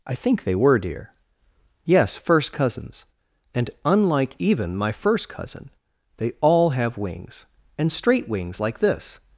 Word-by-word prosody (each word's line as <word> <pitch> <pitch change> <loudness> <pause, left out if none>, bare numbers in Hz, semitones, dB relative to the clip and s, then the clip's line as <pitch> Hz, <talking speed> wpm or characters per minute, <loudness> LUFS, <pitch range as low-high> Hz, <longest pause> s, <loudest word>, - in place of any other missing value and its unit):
"I 130 - -5
think 245 - 0
they 95 -2 -1
were, 130 +3 +5
dear. 90 -3 -10 0.7
Yes, 180 +3 +4
first 160 -4 +2
cousins, 130 -6 -4 0.5
and, 120 -2 -2
unlike 155 -10 +2
even 150 - 0
my 105 +2 -1
first 210 - -1
cousin, - - -12 0.5
they 115 +2 -3
all 170 +2 +5
have 120 -4 -2
wings, 100 -5 -10 0.3
and 160 +2 +1
straight 240 +10 +1
wings 95 -2 -6
like 110 +1 -3
this." - - -1
135 Hz, 145 wpm, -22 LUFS, 105-170 Hz, 0.7 s, were